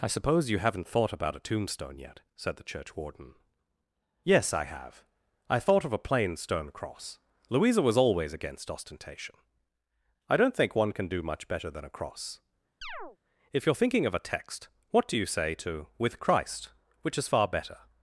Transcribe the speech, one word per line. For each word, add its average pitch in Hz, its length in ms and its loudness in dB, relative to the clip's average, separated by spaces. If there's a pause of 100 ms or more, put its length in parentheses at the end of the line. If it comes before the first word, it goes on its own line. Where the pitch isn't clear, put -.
"I 120 60 2
suppose 135 420 2
you 107 80 2
haven't 98 300 0
thought 113 260 2
about 78 220 -2
a - 100 -16
tombstone 87 540 -4
yet?" 67 220 -16 (140)
said - 200 -4
the - 80 -20
churchwarden. 73 720 -12 (880)
"Yes, 170 280 4
I 78 120 -2
have. 67 400 -12 (440)
I 123 120 2
thought 196 260 4
of 131 80 -2
a - 140 -4
plain 101 300 2
stone 78 340 -4
cross. - 480 -12 (300)
Louisa 208 340 4
was 113 140 6
always 87 360 4
against 71 380 -8
ostentation." - 640 -12 (920)
"I 143 100 4
don't 247 180 4
think 131 200 2
one 107 160 4
can 98 160 -4
do 87 140 -2
much 80 260 -6
better 85 220 -4
than 73 160 -10
a 71 40 -16
cross. - 520 -10 (1120)
If - 140 -2
you're 160 180 2
thinking 240 220 2
of 92 80 0
a 196 60 0
text, - 500 -8 (220)
what 240 160 2
do 123 100 -2
you 98 80 0
say 80 300 -2
to: 78 320 -8 (100)
With 117 220 0
Christ, - 520 0 (300)
which - 160 -4
is 139 100 -4
far 107 200 4
better?" - 300 -4 (240)